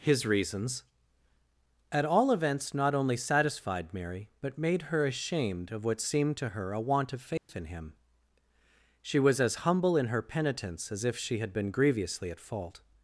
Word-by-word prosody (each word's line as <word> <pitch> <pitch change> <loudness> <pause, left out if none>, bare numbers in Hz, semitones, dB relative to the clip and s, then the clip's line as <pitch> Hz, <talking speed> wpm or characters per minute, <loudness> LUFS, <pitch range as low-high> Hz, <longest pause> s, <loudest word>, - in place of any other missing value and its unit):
His 140 -4 +4
reasons, 105 +4 0 1.1
at 145 0 +2
all 220 - +5
events 145 - +1
not 140 0 +2
only 135 -3 +2
satisfied 120 - 0
Mary 95 +3 -8
but 140 +1 -6
made 165 +2 +1
her 155 -2 +1
ashamed 120 - -2
of 110 0 -7
what 110 -1 0
seemed 145 +4 +1
to 135 -4 -3
her 100 -2 -6
a 105 - -3
want 140 +3 +1
of 130 - -6
faith 160 +5 -7
in 85 - -8
him. 80 -2 -12 1.1
She 145 - +1
was 135 -1 +6
as 120 +6 +1
humble 180 -1 +4
in 130 -5 +2
her 110 -1 0
penitence 125 - -3
as 105 +2 -5
if 120 -1 0
she 120 -4 -2
had 110 -3 -4
been 100 -1 -2
grievously 100 -9 +1
at - - -12
fault. - - -9
125 Hz, 180 wpm, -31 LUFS, 105-145 Hz, 1.1 s, was